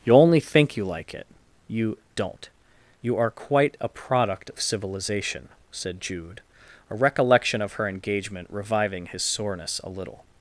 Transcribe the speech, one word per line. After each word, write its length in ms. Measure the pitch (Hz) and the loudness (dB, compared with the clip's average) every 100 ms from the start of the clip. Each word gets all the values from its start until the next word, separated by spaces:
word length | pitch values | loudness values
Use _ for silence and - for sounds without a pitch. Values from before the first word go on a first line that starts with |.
"You 120 | 117 | 10
only 240 | 127 165 165 | 8 10 6
think 380 | - 156 147 - | 4 4 4 0
you 100 | 95 | -6
like 280 | 85 82 | -6 -10
it; 140 | - - - _ _ - | -14 -16 -20 _ _ -8
you 300 | 113 110 107 _ - | -2 -2 -4 _ -6
don't: 320 | 95 - - _ _ _ _ _ | -6 -8 -20 _ _ _ _ _
you 160 | 120 110 | -2 0
are 120 | 113 | 0
quite 460 | - - 143 143 - | -2 0 2 2 0
a 60 | 117 | -8
product 600 | - - 127 110 95 - | -8 0 2 2 -2 -10
of 100 | - | -8
civilization," 880 | - 107 98 95 95 104 - - - - _ | -4 -4 -4 -6 -4 -4 -4 -10 -14 -20 _
said 280 | - 92 92 | -10 -10 -8
Jude, 420 | - 90 82 - _ _ - - _ | -8 -8 -10 -18 _ _ -20 -20 _
a 60 | 107 | 0
recollection 680 | 135 - 127 123 - 110 | 0 2 4 4 4 -2
of 120 | 101 | -4
her 140 | - 104 | -4 -4
engagement 600 | 95 107 101 98 92 90 | -4 -2 -4 -4 -12 -10
reviving 560 | 104 104 110 104 95 | -10 -2 0 0 -2
his 200 | 87 90 | -10 -6
soreness 580 | - - 104 90 82 - | -4 -2 -4 -6 -8 -8
a 60 | - | -8
little. 360 | 95 90 55 - _ | -10 -10 -12 -20 _